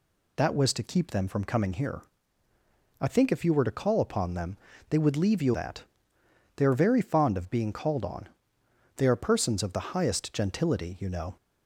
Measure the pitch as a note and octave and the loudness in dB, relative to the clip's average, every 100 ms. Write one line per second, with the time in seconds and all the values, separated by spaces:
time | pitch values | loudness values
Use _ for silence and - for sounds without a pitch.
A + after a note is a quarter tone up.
0 | _ _ _ - D3 D3 C3+ - - F3+ | _ _ _ -2 0 2 0 -2 -2 -2
1 | - G2+ F#2+ G#2 G2+ A#2 G2 F#2 C#3+ E2+ | 0 -2 -2 -4 -2 0 -2 -4 -6 -8
2 | _ _ _ _ _ _ _ _ _ _ | _ _ _ _ _ _ _ _ _ _
3 | C#3 - C4 D#3 E3+ D3+ A2+ - G3 G#3+ | 0 2 2 2 2 2 2 0 0 0
4 | B2+ G#2+ F2 F2 E2+ G2+ - - _ D#3 | 0 -2 -2 -4 -6 -10 -18 -20 _ 2
5 | D3+ C#3+ G3 G#3 C3+ A2+ C2 - - _ | 2 2 2 2 2 0 -4 -12 -20 _
6 | _ _ _ _ _ - C#3 B2+ F#3 B3+ | _ _ _ _ _ 2 2 4 4 4
7 | - D#3+ C#3+ F#2 F2+ A#2+ A2 - D#3 D3 | 2 2 2 0 -2 -2 -2 -4 -4 -4
8 | F#2 - - _ _ _ _ _ _ - | -6 -8 -14 _ _ _ _ _ _ 0
9 | C3+ A#2+ - A3 - G#2 G2+ F#2 - F#3 | 2 2 2 0 2 -2 -2 -4 -4 -2
10 | D#3 G2+ - - G2+ - E3+ G#2+ F2 F#2 | -2 -2 -6 -4 -4 0 -2 0 -4 -8
11 | F#2+ F2+ E2+ - _ _ | -6 -4 -6 -10 _ _